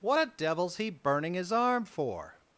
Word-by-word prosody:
"What 265 +9 +4
a 315 -7 +3
devil's 175 +3 -1
he 215 0 -2
burning 150 0 0
his 185 +1 -3
arm 245 0 +3
for. - - -6
185 Hz, 185 wpm, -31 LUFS, 165-240 Hz, -, What